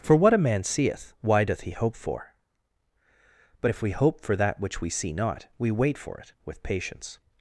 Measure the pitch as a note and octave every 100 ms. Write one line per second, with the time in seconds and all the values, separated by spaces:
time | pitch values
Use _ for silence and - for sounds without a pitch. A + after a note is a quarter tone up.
0 | - D#3 G#3 A3+ C#3+ G2+ - - C3 -
1 | - _ A2 G#2 G2+ F2+ - - A2+ -
2 | - A#1 - _ _ _ _ _ _ _
3 | _ _ _ _ _ _ A#2+ A2 G#2+ F#2
4 | C#3+ - - G2 G2+ - G2 - E2+ -
5 | F#2 D#2+ A2 D#2 - _ A#2 G#2+ C#3 C#3
6 | - G1+ - _ - - - G2 - -
7 | - - _ _